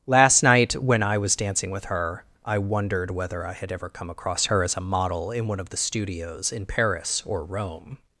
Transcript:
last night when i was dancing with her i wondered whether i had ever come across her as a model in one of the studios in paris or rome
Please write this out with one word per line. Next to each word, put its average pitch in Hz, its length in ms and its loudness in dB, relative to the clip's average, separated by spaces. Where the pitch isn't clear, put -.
last 135 340 8
night 123 320 6
when 120 300 2
i 104 140 0
was 101 180 0
dancing 98 340 -4
with 95 160 -8
her 87 400 -4
i 107 140 0
wondered 101 540 -2
whether 90 340 -4
i 92 80 -8
had 95 180 -10
ever 90 160 -8
come 85 220 -12
across 87 360 -4
her 98 180 4
as 90 120 0
a 95 60 -4
model 92 500 0
in 117 160 -2
one 101 120 -2
of 95 100 -10
the - 80 -8
studios 85 760 -4
in 101 140 -6
paris - 600 0
or 85 200 -4
rome 95 540 -8